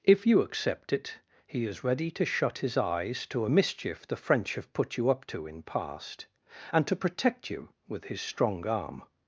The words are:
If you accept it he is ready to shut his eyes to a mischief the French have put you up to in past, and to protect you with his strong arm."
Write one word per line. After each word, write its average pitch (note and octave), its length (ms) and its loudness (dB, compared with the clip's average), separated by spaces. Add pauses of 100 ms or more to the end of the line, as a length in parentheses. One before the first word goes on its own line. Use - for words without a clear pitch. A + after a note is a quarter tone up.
If G3 220 8
you A3 160 8
accept - 500 -4
it - 280 -4 (260)
he A#2+ 200 -2
is G2+ 180 -6
ready C3 280 0
to F3 140 0
shut - 340 0
his B2+ 180 0
eyes F#2+ 500 0
to A2+ 180 0
a A2 40 0
mischief C3 600 0
the - 100 -4
French - 380 0
have - 180 -10
put - 240 -2
you A#2 120 2
up C3 180 0
to D#2 200 -8
in D#2+ 160 -10
past, - 640 -8 (460)
and D#3+ 160 2
to F3 80 0
protect - 540 -2
you C#2+ 200 -8 (180)
with G2+ 180 -8
his G2 160 -8
strong G2 440 -2
arm." D2+ 380 -4 (240)